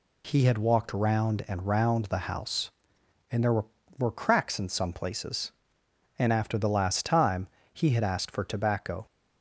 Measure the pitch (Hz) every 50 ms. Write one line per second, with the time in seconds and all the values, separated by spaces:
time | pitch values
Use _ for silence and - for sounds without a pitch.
0 | _ _ _ _ - - - 143 127 127 120 110 107 117 117 113 - - - 101
1 | 104 107 110 110 110 110 107 104 - - 98 90 90 101 104 107 113 117 117 117
2 | 107 98 - 92 - - 92 - - - - - - - _ _ _ _ _ _
3 | _ _ _ _ _ _ - 117 117 120 117 110 107 - _ _ _ _ - -
4 | 127 113 - - - - 233 208 - - - - 101 90 - - 95 87 87 -
5 | - 92 110 - - 85 87 - - - _ _ _ _ _ _ _ _ _ _
6 | _ _ _ - 131 117 113 110 107 - - 107 104 107 104 101 95 92 - -
7 | - - 165 165 151 107 92 95 92 - _ _ _ _ _ - 170 156 123 117
8 | 110 98 92 87 - - - - 98 - - 101 107 107 104 95 _ - 90 90
9 | 90 _ _ _ _ _ _ _